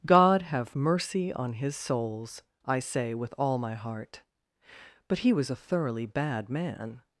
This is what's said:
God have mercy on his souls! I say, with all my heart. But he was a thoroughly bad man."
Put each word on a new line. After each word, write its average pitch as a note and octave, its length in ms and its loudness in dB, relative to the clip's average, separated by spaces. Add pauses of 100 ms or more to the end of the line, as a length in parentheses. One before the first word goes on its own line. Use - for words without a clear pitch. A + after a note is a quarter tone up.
God F#3 380 8
have C#3+ 320 -4
mercy F3 580 0
on B2 200 -4
his C#3 220 -4
souls! A2+ 680 -4 (240)
I C3 140 0
say, A#2+ 340 -4
with A#2 240 -6
all C3+ 200 2
my A#2 180 -4
heart. A2 480 -10 (840)
But F#3 120 0
he B3 120 4
was D3 180 2
a - 60 -2
thoroughly B2 500 -2
bad A2+ 440 -2
man." A#2+ 520 -6 (200)